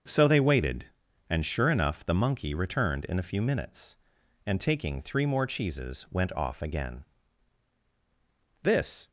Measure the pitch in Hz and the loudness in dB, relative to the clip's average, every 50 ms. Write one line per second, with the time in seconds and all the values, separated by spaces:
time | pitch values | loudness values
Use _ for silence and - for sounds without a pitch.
0 | _ - - - 151 147 151 147 135 143 143 123 76 67 62 60 - - _ _ | _ 0 4 6 6 8 8 6 6 6 4 4 2 0 -2 -4 -10 -14 _ _
1 | _ _ _ _ _ _ 82 82 80 - - - 117 156 165 113 78 71 78 - | _ _ _ _ _ _ 0 0 0 0 0 2 2 2 4 2 2 0 -2 -4
2 | - - 85 92 110 131 139 - - 73 71 80 92 90 - 135 120 82 69 69 | -2 0 2 2 2 2 0 -2 -4 -6 -4 -4 -4 -4 -2 -2 0 0 0 -2
3 | - - 90 92 87 - - 98 107 127 143 113 64 - - - - - - _ | -4 -2 -4 -4 -2 -2 -2 -2 0 0 -2 -2 -4 -8 -10 -12 -12 -12 -14 _
4 | _ _ _ _ _ _ _ _ _ 104 98 92 - 156 156 147 - 76 69 67 | _ _ _ _ _ _ _ _ _ -2 -2 0 0 0 0 0 -2 -4 -4 -6
5 | - - - 139 143 143 139 131 131 127 - - 113 90 71 67 64 64 65 - | -8 -4 -2 -2 0 0 0 0 -2 -2 -2 -4 -4 -4 -4 -6 -8 -8 -10 -12
6 | - - - 92 92 85 - 73 73 64 60 - 82 78 76 78 67 62 62 65 | -12 -4 -2 0 0 0 0 -2 -4 -4 -4 -6 -6 -4 -4 -4 -4 -6 -8 -12
7 | 76 _ _ _ _ _ _ _ _ _ _ _ _ _ _ _ _ _ _ _ | -16 _ _ _ _ _ _ _ _ _ _ _ _ _ _ _ _ _ _ _
8 | _ _ _ _ _ _ _ _ _ _ _ _ - 196 220 - - - - - | _ _ _ _ _ _ _ _ _ _ _ _ 2 2 2 2 2 0 -4 -4
9 | - _ | -6 _